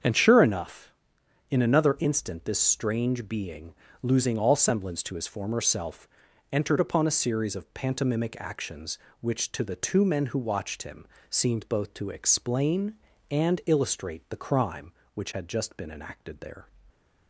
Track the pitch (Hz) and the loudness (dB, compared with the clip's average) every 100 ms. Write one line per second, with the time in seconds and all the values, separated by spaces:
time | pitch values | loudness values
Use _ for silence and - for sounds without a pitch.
0 | - - - 240 131 95 82 - - _ | 2 4 8 8 8 4 -6 -14 -20 _
1 | _ _ _ _ _ 131 117 143 147 139 | _ _ _ _ _ 0 4 4 4 2
2 | 143 147 - 82 - 104 - - 107 113 | 0 -2 -4 -8 -4 0 0 0 -2 0
3 | 120 123 104 110 95 78 82 - - - | 0 -2 -4 -6 -6 -10 -14 -18 -20 -8
4 | 123 131 123 113 110 139 - 110 95 85 | 2 2 2 2 4 4 4 2 -4 -8
5 | - 87 - 107 101 117 - 104 82 - | -8 -8 -8 -8 -4 -2 -2 -2 -6 -10
6 | - _ _ _ _ 143 147 151 165 165 | -20 _ _ _ _ -4 0 2 2 2
7 | 156 - 123 113 107 98 - - 131 131 | 2 0 -2 -2 -2 -6 -12 -6 -4 -2
8 | 131 113 117 - 82 - - 76 82 - | 0 0 -4 -8 -12 -10 -12 -12 -12 -12
9 | - _ 117 113 - - 101 92 - 190 | -16 _ -6 -4 -6 -4 -4 -4 2 4
10 | 202 147 139 139 113 101 - - - 76 | 4 2 0 -2 0 -2 -2 -10 -10 -14
11 | - - _ - 123 113 - 110 101 - | -20 -20 _ -2 0 0 -2 -2 -2 -6
12 | 98 - - - - 123 147 180 202 214 | -8 -4 -2 0 0 0 2 0 -4 -8
13 | _ _ _ 147 165 175 - 151 131 - | _ _ _ 0 2 0 2 2 2 -2
14 | 92 80 _ - - 135 104 78 76 _ | -6 -10 _ -12 0 0 0 -4 -16 _
15 | _ - 95 95 85 113 - - 80 78 | _ -8 -6 -8 -4 -6 -6 -10 -12 -10
16 | 76 - 80 73 76 - - - - _ | -14 -14 -16 -14 -14 -16 -20 -20 -20 _
17 | _ _ | _ _